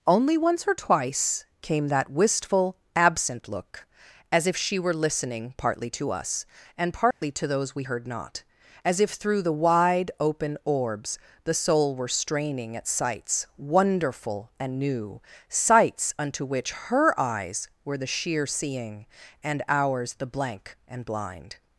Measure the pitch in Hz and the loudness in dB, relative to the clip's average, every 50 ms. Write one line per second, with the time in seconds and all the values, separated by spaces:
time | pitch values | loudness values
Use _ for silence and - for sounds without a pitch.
0 | _ - 175 214 262 285 320 320 320 339 349 339 - 403 381 - - - 190 156 | _ 6 6 6 6 4 2 4 4 4 2 2 0 -2 -2 -2 2 2 2 2
1 | 127 127 143 - - - - - - _ _ _ - - 160 151 147 143 143 135 | 2 -2 -2 -2 0 0 -2 -4 -6 _ _ _ -4 -2 0 0 2 2 2 0
2 | 131 - 135 147 196 220 - - - - 202 190 185 185 185 _ _ _ _ 175 | 0 0 2 2 2 4 2 0 0 0 2 2 2 0 -2 _ _ _ _ 4
3 | 170 175 165 - - - 123 117 - 104 104 92 - _ - - - _ _ _ | 4 4 4 2 -4 -4 -6 -8 -10 -8 -8 -8 -8 _ -20 -20 -20 _ _ _
4 | - - - - _ _ - 170 156 185 180 - - - 208 190 170 180 170 156 | -20 -20 -20 -20 _ _ 0 2 2 2 0 0 -2 -2 -2 0 0 0 0 2
5 | 156 156 - - - 127 120 113 113 123 131 - - 120 101 - 117 120 - - | 0 0 0 -2 -4 -4 -6 -6 -8 -10 -10 -2 -2 -2 0 0 -6 -8 -6 -4
6 | 143 131 95 85 - - - - - _ - - - - _ - 175 175 170 - | -2 -2 -2 -4 -4 -6 -6 -6 -8 _ -20 -20 -20 -20 _ -4 -4 -4 0 2
7 | - 240 - _ 160 147 135 - 165 143 143 139 139 131 - 143 131 131 123 120 | 2 0 2 _ -6 -6 -4 -4 -4 -2 0 -2 -2 -4 -6 -8 -6 -4 -6 -6
8 | 117 123 123 110 76 - _ - _ _ _ _ _ - - - _ 175 180 180 | -6 -8 -8 -8 -10 -10 _ -16 _ _ _ _ _ -20 -20 -4 _ 0 4 4
9 | 208 196 - - - 208 208 202 175 170 156 151 160 170 170 170 175 180 180 180 | 2 2 0 -4 -2 0 0 2 2 0 0 4 4 6 6 6 6 6 4 2
10 | 185 180 - _ 151 156 151 _ 156 147 147 - _ - 147 135 127 117 107 104 | 0 -2 -2 _ 0 0 0 _ -4 -4 -4 -4 _ 0 0 0 0 -2 -4 -6
11 | 117 - - - _ - - _ _ 156 160 - - - 160 151 147 143 135 127 | -6 -10 -10 -10 _ -20 -20 _ _ -4 -2 -2 2 2 4 4 4 2 0 -4
12 | 123 123 - - - - 156 147 147 151 139 127 117 113 113 113 - - - - | -4 -2 -2 -4 -2 -2 -2 -2 -2 -2 -4 -4 -6 -6 -8 -8 -4 -4 -2 -2
13 | 135 123 110 98 _ - - - - _ _ - 151 143 151 185 196 196 190 185 | -2 -2 -2 -6 _ -4 -4 -4 -4 _ _ -14 -6 2 4 4 6 6 2 2
14 | 165 135 120 - - 120 104 101 107 _ _ _ 135 135 131 131 139 143 135 120 | 0 -2 -4 -6 -8 -6 -6 -6 -8 _ _ _ -4 -4 -2 -2 -2 -2 -2 -2
15 | 107 101 101 - _ - - - _ _ - - - - 226 226 196 127 - - | -6 -8 -10 -16 _ -20 -20 -20 _ _ -4 -2 4 6 8 8 8 6 0 -4
16 | - - - - 147 143 - - 143 131 139 127 120 - - - - - 240 269 | -8 -6 -4 -4 -6 -6 -4 -6 -4 -2 -2 -2 -2 -4 -10 -10 -6 0 2 4
17 | 311 320 - - 135 123 113 104 95 87 104 - - - _ _ _ 147 143 135 | 4 4 2 2 -2 0 -2 -4 -4 -6 -8 -10 -10 -12 _ _ _ -6 -6 -4
18 | 131 127 - - - 175 160 151 147 131 - - 165 143 135 127 117 110 104 104 | -4 -4 -6 -6 -4 -2 -2 -2 -2 -2 -4 -4 -4 -4 -4 -6 -6 -8 -10 -14
19 | 107 _ _ - - - _ _ - 151 151 139 - - 147 143 143 139 131 127 | -16 _ _ -20 -20 -20 _ _ -6 -4 -4 -4 0 0 2 2 2 2 0 -2
20 | 120 117 - _ 139 123 - 135 139 127 107 92 _ - - _ _ _ 123 123 | -4 -6 -6 _ -8 -6 -4 -4 -4 -4 -6 -10 _ -18 -20 _ _ _ -12 -12
21 | 117 - 107 107 104 92 92 85 67 - - _ _ _ _ | -8 -6 -6 -4 -4 -6 -10 -12 -16 -18 -20 _ _ _ _